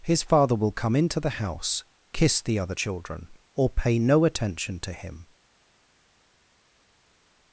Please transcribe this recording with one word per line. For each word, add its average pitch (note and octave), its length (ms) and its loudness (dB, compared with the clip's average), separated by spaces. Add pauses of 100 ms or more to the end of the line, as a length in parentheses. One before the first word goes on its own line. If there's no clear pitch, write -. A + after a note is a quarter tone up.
His E3 220 0
father C#3 320 4
will G#2+ 160 0
come A2+ 240 0
into D#3+ 240 2
the D3 120 -2
house, F2+ 520 -6 (280)
kiss - 300 2
the A2+ 160 -2
other F#2 180 -4
children, E2+ 580 -8 (240)
or C3 160 2
pay A#2 280 2
no C#3 260 4
attention G2 560 -2
to - 120 -10
him. F2 360 -14 (2250)